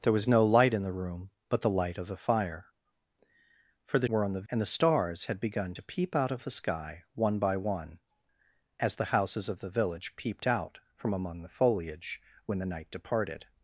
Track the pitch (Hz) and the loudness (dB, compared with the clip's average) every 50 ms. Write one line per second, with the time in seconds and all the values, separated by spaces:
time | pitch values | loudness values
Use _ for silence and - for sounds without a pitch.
0 | - 120 107 107 101 120 123 113 110 107 110 120 127 127 117 101 98 95 92 92 | 4 4 2 4 4 6 6 6 6 8 8 8 8 6 4 0 0 -2 -4 -4
1 | 92 90 87 87 92 98 _ _ _ _ - - - 110 98 92 90 90 85 - | -4 -4 -6 -8 -10 -14 _ _ _ _ -2 0 2 2 2 2 0 0 -4 -6
2 | 87 92 98 - - - 120 110 101 87 80 82 - _ _ _ _ _ _ _ | -8 -8 -8 -4 0 0 2 2 0 -2 -6 -10 -14 _ _ _ _ _ _ _
3 | _ _ _ _ _ _ _ _ _ _ _ _ _ _ _ _ _ - - 135 | _ _ _ _ _ _ _ _ _ _ _ _ _ _ _ _ _ 0 0 0
4 | 123 113 110 107 104 101 95 95 101 - - 113 104 - - - 165 165 160 131 | 2 2 0 0 0 0 -2 -6 -6 -4 -2 -2 0 0 2 2 4 4 4 2
5 | 90 85 85 - - - 107 98 - 107 - 110 95 92 90 - - - - - | 0 -2 -4 -4 -4 -4 -4 -4 -4 -4 -2 -4 -4 -4 -8 -10 -12 -8 -4 -4
6 | 180 175 - 151 135 127 135 120 - - - - - - 85 80 78 76 78 82 | -4 0 0 0 0 0 -4 -6 -4 -4 -4 -2 -2 -2 -4 -4 -6 -10 -12 -14
7 | - _ _ 113 113 107 104 101 104 95 95 95 95 107 98 87 80 80 82 - | -18 _ _ 0 0 0 2 2 0 0 0 0 -2 -2 -4 -4 -6 -12 -16 -20
8 | _ _ _ _ _ _ _ _ _ _ _ _ _ _ _ - 117 107 - - | _ _ _ _ _ _ _ _ _ _ _ _ _ _ _ -2 -2 -2 0 -2
9 | 110 - - 110 98 95 - 113 92 - 95 - - 95 95 117 107 90 82 87 | -2 0 2 2 2 2 0 -2 -2 -2 -4 -6 -8 -4 0 0 0 0 -2 -6
10 | - - _ - - 117 104 - - 127 120 104 80 - _ - _ _ _ _ | -10 -12 _ -6 -6 -6 -6 -2 0 0 2 0 -2 -6 _ -20 _ _ _ _
11 | - 110 98 92 92 87 85 85 85 - - - 131 123 113 92 82 80 78 80 | -2 -2 0 0 -2 -4 -6 -10 -12 -14 0 4 4 4 4 2 -2 -6 -8 -10
12 | - - - - _ _ - - _ - 104 92 92 92 87 80 80 _ - - | -10 -12 -12 -12 _ _ -20 -14 _ -4 -2 -2 -2 -2 -4 -6 -8 _ -12 -14
13 | - - 120 110 104 87 78 - - _ _ _ | -6 -2 -2 0 0 -2 -6 -12 -14 _ _ _